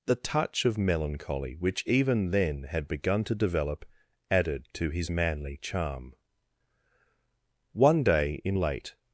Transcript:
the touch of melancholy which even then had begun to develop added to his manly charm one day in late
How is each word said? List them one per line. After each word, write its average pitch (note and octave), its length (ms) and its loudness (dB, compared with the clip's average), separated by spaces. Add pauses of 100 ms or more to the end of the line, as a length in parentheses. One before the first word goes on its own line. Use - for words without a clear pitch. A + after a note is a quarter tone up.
the B2+ 80 4
touch - 500 -2
of A2 140 2
melancholy D2 760 0
which F2+ 300 -2
even A#2+ 460 2
then D#2+ 320 0
had D2+ 240 -4
begun F#2+ 380 0
to A2 100 -2
develop E2+ 500 -2 (460)
added D#2+ 420 0
to E2 160 -2
his E2 220 -4
manly D2+ 480 -2
charm C2+ 580 -6 (1600)
one D3 300 6
day D2+ 400 2
in G2 140 0
late D#2 420 -2 (160)